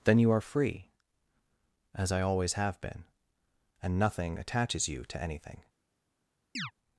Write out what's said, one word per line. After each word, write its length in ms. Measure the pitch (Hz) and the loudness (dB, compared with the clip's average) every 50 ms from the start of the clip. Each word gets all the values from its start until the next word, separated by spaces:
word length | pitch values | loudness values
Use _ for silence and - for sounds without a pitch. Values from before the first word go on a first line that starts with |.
| _ | _
"Then 140 | - 110 | 6 6
you 140 | 117 117 113 | 8 8 6
are 100 | 110 110 | 6 4
free?" 520 | - - - 143 143 110 - 92 92 _ _ _ _ _ _ _ _ _ _ _ _ _ _ _ _ _ _ _ _ _ - | 0 0 -2 0 0 0 -2 -6 -16 _ _ _ _ _ _ _ _ _ _ _ _ _ _ _ _ _ _ _ _ _ -6
"As 160 | - 95 90 | -4 -2 0
I 100 | 98 92 | 0 0
always 320 | 95 95 95 92 90 90 - | 2 2 2 2 0 0 0
have 260 | 104 101 101 92 _ | 0 -2 -2 -4 _
been." 240 | - - - 98 85 _ _ _ _ _ _ _ _ _ _ _ _ _ _ _ | -10 -12 -10 -12 -18 _ _ _ _ _ _ _ _ _ _ _ _ _ _ _
"And 160 | - 90 90 | -4 -2 2
nothing 400 | 92 104 104 - - 87 82 82 | 2 2 2 0 -2 -6 -6 -6
attaches 500 | - - - - 120 120 - - 80 - | -8 -8 -4 -2 -2 -2 -2 -2 -4 -4
you 160 | - 73 62 60 | -4 -4 -8 -10
to 140 | - - - | -10 -8 -6
anything?" 440 | - 82 76 73 - - - - - _ _ _ _ _ _ _ _ _ _ _ _ _ _ _ _ _ _ 233 165 120 _ _ _ _ _ | -4 -4 -6 -8 -10 -16 -18 -18 -20 _ _ _ _ _ _ _ _ _ _ _ _ _ _ _ _ _ _ -12 -12 -12 _ _ _ _ _